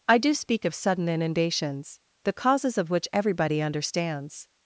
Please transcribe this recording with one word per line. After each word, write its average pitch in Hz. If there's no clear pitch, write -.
I 233
do 285
speak -
of 165
sudden 180
inundations, 165
the 202
causes 262
of 175
which 175
everybody 170
understands. 151